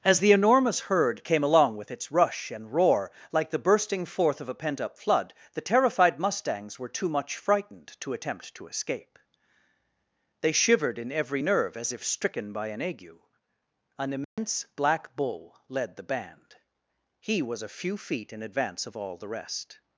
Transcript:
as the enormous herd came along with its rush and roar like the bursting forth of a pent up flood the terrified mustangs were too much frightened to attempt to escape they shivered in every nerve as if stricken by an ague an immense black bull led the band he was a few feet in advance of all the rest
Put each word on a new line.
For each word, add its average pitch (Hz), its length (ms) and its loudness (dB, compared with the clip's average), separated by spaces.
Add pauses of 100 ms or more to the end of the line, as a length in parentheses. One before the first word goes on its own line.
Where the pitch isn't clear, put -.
as 190 160 4
the 202 120 6
enormous 214 600 4
herd 135 320 2
came 156 200 2
along 143 340 4
with 104 140 -10
its - 200 -10
rush - 380 2
and 110 240 -10
roar 135 380 4 (200)
like 160 200 0
the 147 80 -2
bursting 190 460 2
forth 156 360 0
of 123 80 -8
a 127 60 -6
pent 143 260 -4
up 110 160 -6
flood 147 340 2 (220)
the 160 80 -4
terrified 190 580 4
mustangs 120 600 -4
were 127 100 -8
too - 180 -4
much 147 300 -4
frightened 202 640 -2
to 135 140 -6
attempt 113 420 -8
to - 100 -14
escape - 540 -8 (1200)
they 156 100 2
shivered 156 460 2
in 117 140 -8
every 139 320 -2
nerve 143 340 0
as 117 160 -6
if 120 140 -10
stricken 107 480 -4
by 110 160 -4
an 110 120 -8
ague 117 300 -10 (840)
an 139 160 -4
immense - 540 -6 (100)
black 156 400 0
bull 101 400 -4 (100)
led 127 300 -6
the 98 60 -14
band 92 520 -8 (640)
he 208 240 -2
was 117 180 -4
a 107 80 -10
few 196 280 -6
feet 127 340 -8
in 107 100 -10
advance 104 460 -4
of 110 80 -14
all 98 220 -8
the 101 100 -14
rest - 520 -10 (180)